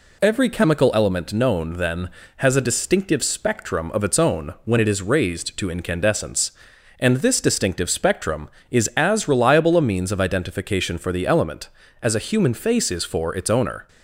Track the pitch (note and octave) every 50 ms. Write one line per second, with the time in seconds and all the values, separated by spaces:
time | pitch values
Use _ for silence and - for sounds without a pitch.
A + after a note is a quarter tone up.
0 | _ _ _ _ - G#3 A3 C#4 C4 A3 - - A3 D#3+ D3+ - C#3+ B2 - A2
1 | G#2+ G2 F#2 F2+ D#2+ - G2 G#2+ B2+ C3 G2+ E2 D#2+ E2 E2+ F2 F2 E2 E2+ F2
2 | F2+ - - - - - _ - - C3 C3 C#3 C3+ B2 - - - - F#3 G3
3 | G3 - E3 B2+ - - - - - G#3+ G#3+ - - - - E2 D#2+ E2 - G#2
4 | G2+ F#2 - - E3 D3+ G2+ E2+ D2 D2 - - _ A2 A#2 A#2 A2 G#2+ G2+ F#2
5 | F#2 F#2+ C3+ D#3+ A#2+ F2+ E2+ D#2+ - - - - G#2 F2+ E2 F2 E2 - E2+ F2
6 | F2 G#2+ G#2 - - D2 - - - - _ - - - - _ _ - - -
7 | B2+ B2+ B2+ C3 E3+ B3+ B3+ - - C3+ - - A2+ G2 F2 - F2+ - - -
8 | - F#3 G#3 - - F2+ D#2 D2+ D2+ - _ - _ _ - A#2+ G#2+ - - C#3
9 | D3+ F#3 G#3+ A3 - - C#3 B2 A#2 A#2+ D3 D#3+ D#3 E3+ E3+ F3 D3+ A2+ F#2+ F2+
10 | F2+ F#2 G#2 F#2 F#2+ F2 F#2+ F#2 F2 - - G2+ F#2+ - G#2 F#2 - - F2 E2
11 | - F#2 F2+ F2+ F2+ - E3 E3 G2+ D#2 C#2+ - - - _ _ - - _ -
12 | - A#2+ A2 G#2+ - - A3 A3 F#3+ C3 A2+ - - A3 A#3+ A#3 - - F2+ E2+
13 | - - - E2+ E2 E2+ - F#2 - - G#2 B2+ A#2 C#2+ G#1+ G#1 - _ _ _